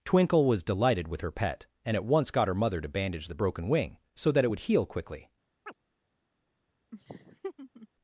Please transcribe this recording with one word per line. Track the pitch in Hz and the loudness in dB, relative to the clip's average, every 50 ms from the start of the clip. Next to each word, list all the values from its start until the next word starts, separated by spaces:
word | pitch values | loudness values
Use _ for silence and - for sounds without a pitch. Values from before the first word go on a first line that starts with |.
| _ | _
Twinkle | - - 185 185 165 180 160 143 | 4 4 4 4 6 4 4 4
was | 131 117 95 - | 4 2 2 0
delighted | - 98 92 113 131 113 90 80 | -2 0 2 2 2 2 0 -2
with | 80 82 - | -6 -6 -6
her | - 82 | -6 -6
pet, | - - 113 87 67 - - _ _ _ _ | -4 -2 -2 -2 -2 -6 -14 _ _ _ _
and | 117 110 | -2 -2
at | 98 95 | -2 0
once | 113 143 160 135 - | 2 2 2 2 2
got | - 135 110 | 0 0 0
her | 95 90 | 2 2
mother | 98 113 113 95 82 | 0 0 0 0 -4
to | 76 76 | -6 -4
bandage | - 98 98 95 85 80 76 | -4 -4 -4 -2 -4 -8 -8
the | 82 80 | -10 -4
broken | 76 104 92 - - 85 | -2 -2 -2 -2 -4 -4
wing, | 101 147 160 107 67 - _ _ _ _ | 0 0 0 -2 -4 -8 _ _ _ _
so | - - 160 | 0 0 2
that | 139 147 127 | 2 4 2
it | 120 | 2
would | 107 - | 0 -2
heal | - - 220 160 95 | -2 2 2 2 2
quickly. | - - 90 - - 78 69 - _ _ _ _ _ _ _ _ 415 - _ _ _ _ _ _ _ _ _ _ _ _ _ _ _ _ _ _ _ _ _ _ _ - 202 _ - - 151 - - - _ - 392 - - 269 254 _ 233 226 _ _ _ | 0 -6 -8 -8 -8 -14 -14 -14 _ _ _ _ _ _ _ _ -20 -20 _ _ _ _ _ _ _ _ _ _ _ _ _ _ _ _ _ _ _ _ _ _ _ -20 -20 _ -20 -20 -20 -20 -20 -20 _ -14 -14 -12 -14 -20 -20 _ -20 -20 _ _ _